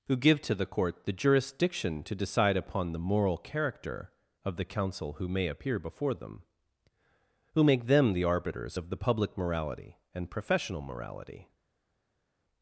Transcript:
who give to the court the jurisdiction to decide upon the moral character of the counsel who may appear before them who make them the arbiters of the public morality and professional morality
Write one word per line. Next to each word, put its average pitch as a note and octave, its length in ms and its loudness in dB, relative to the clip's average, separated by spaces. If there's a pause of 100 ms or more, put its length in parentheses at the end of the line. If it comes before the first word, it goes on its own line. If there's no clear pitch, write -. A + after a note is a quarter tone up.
who C3+ 120 2
give C#3+ 240 6
to - 140 0
the F#2+ 100 0
court - 400 -2
the G#2 80 -2
jurisdiction B2+ 880 0
to G2+ 120 -6
decide G2 420 2
upon F2+ 340 -2
the E2 80 -4
moral F#2+ 380 2
character A#2+ 760 -6 (320)
of F#2 140 -4
the F#2 80 -2
counsel F#2 480 -4
who F2+ 140 -4
may F#2 200 0
appear G#2 320 -2
before A#2+ 340 -4
them G#1+ 300 -10 (1080)
who D#3 100 6
make C3+ 220 6
them C3 280 6
the F2 100 2
arbiters E2+ 560 -2
of F2 120 -6
the F#2 80 -6
public A2 400 0
morality D#2 600 -4 (160)
and F2+ 180 -6
professional G#2+ 500 -2
morality A#1 680 -12 (1120)